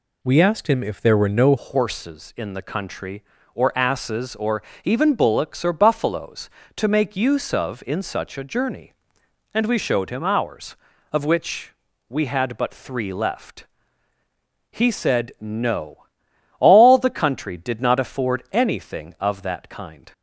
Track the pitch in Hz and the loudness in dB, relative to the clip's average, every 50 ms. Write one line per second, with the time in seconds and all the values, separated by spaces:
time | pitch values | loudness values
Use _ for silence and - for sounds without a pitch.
0 | _ _ _ _ _ 127 127 151 175 202 220 - - - 139 127 107 104 101 - | _ _ _ _ _ 2 4 6 6 4 2 -2 -2 -2 -2 -2 -2 -6 -8 0
1 | - 117 110 104 104 98 101 113 127 143 139 - - - - 135 123 107 - - | 2 4 4 4 4 2 4 4 4 4 4 2 -2 -4 -2 0 0 0 -4 -10
2 | - 87 80 76 - - _ - 113 101 95 95 - - - 107 98 92 - - | -12 -14 -16 -16 -18 -18 _ -10 -10 -8 -8 -10 -10 -6 -6 -6 -6 -6 -10 -12
3 | 98 95 98 101 _ _ _ _ _ _ _ 113 123 131 - 127 127 123 135 - | -10 -10 -12 -12 _ _ _ _ _ _ _ 0 0 0 2 0 0 0 0 -4
4 | - - 110 117 127 127 - 104 107 107 110 104 - - - - _ - 220 226 | -6 -6 -6 -6 -6 -8 -8 -6 -4 -4 -4 -4 -6 -12 -20 -6 _ -2 2 2
5 | 302 302 262 - 139 113 107 123 156 - - - - 175 170 147 202 220 226 - | 2 2 4 4 4 4 4 2 -2 -4 -6 -4 -4 -4 2 4 4 4 4 2
6 | - 120 92 80 78 - - - - - _ - - _ _ - - 208 208 214 | -4 -4 -4 -4 -8 -10 -16 -18 -20 -20 _ -20 -20 _ _ -2 0 2 2 2
7 | 214 208 - 185 214 262 285 277 - - - 101 82 82 - - - 117 143 185 | 0 0 -2 -2 0 0 0 0 -2 -2 -2 -2 -2 -2 -6 -10 -6 -6 -6 -6
8 | 190 - - 92 80 - - 139 135 135 - 240 262 262 160 87 78 - _ _ | -6 -4 -4 -4 -4 -4 -8 -12 -12 -6 -6 -4 -4 -4 -8 -10 -14 -20 _ _
9 | _ _ _ _ _ _ _ _ _ _ _ 214 220 214 240 226 - - 113 98 | _ _ _ _ _ _ _ _ _ _ _ -2 0 0 0 -2 0 0 0 0
10 | 95 90 123 131 156 185 208 170 104 78 65 - - - - _ _ _ _ _ | 0 -2 -6 -6 -2 0 0 0 -2 -4 -10 -16 -18 -20 -20 _ _ _ _ _
11 | _ _ - 151 139 147 165 165 - - - - - - _ _ _ _ _ _ | _ _ -4 -2 0 0 0 0 -2 -8 -12 -12 -12 -18 _ _ _ _ _ _
12 | _ _ 120 151 151 120 139 135 131 123 117 - 123 - - - - - 131 123 | _ _ -4 -4 -4 -2 -2 -2 -2 -2 -2 -4 -6 -6 -6 -14 -14 -8 -6 -4
13 | 107 95 92 98 110 95 - - - - _ - - _ _ _ _ _ _ _ | -4 -4 -4 -2 -2 -4 -4 -6 -14 -20 _ -20 -20 _ _ _ _ _ _ _
14 | _ _ _ _ _ _ _ _ _ _ _ _ _ _ _ - 240 247 - - | _ _ _ _ _ _ _ _ _ _ _ _ _ _ _ 0 0 0 0 0
15 | - 151 127 120 117 117 - _ 110 107 107 113 120 120 107 87 78 76 73 _ | 0 0 0 0 -2 -6 -12 _ -10 -8 -6 -4 -2 -2 -2 -4 -6 -10 -14 _
16 | _ _ _ _ _ _ _ _ _ _ _ _ - 151 185 214 233 254 262 254 | _ _ _ _ _ _ _ _ _ _ _ _ 6 8 10 10 10 8 8 6
17 | - 254 - - 170 147 131 - - 101 90 82 - 120 117 107 127 123 123 135 | 4 -2 -2 0 -2 -2 -2 -2 -6 -10 -10 -8 -6 -6 -4 0 2 2 2 2
18 | 123 - - - 131 127 127 123 - _ - 220 254 220 135 90 - - - 80 | 0 -4 -4 -4 -2 -2 -2 -4 -6 _ 0 0 0 0 -2 -6 -8 -10 -10 -10
19 | 76 82 - _ 95 104 101 92 95 95 90 - - - - - 98 82 78 69 | -10 -12 -10 _ -2 -2 -2 -2 -6 -6 -6 -6 -10 -16 -14 -12 -12 -12 -14 -18
20 | - - - _ | -20 -20 -20 _